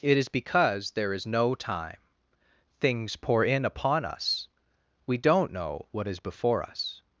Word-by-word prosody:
"It 140 Hz, -1 st, +5 dB
is 135 Hz, -1 st, +1 dB
because 110 Hz, -, +2 dB
there 100 Hz, -1 st, -1 dB
is 100 Hz, +2 st, -6 dB
no 115 Hz, +3 st, +2 dB
time. 80 Hz, -9 st, -6 dB, 0.8 s
Things 115 Hz, -7 st, +1 dB
pour 115 Hz, -5 st, +2 dB
in 135 Hz, 0 st, +2 dB
upon -, -, +1 dB
us. -, -, -1 dB, 0.6 s
We 125 Hz, -, 0 dB
don't 160 Hz, +8 st, +4 dB
know 90 Hz, -2 st, -7 dB
what 105 Hz, -1 st, -5 dB
is 95 Hz, -3 st, -5 dB
before 100 Hz, +6 st, -1 dB
us. -, -, -6 dB
115 Hz, 160 wpm, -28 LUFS, 100-130 Hz, 0.8 s, It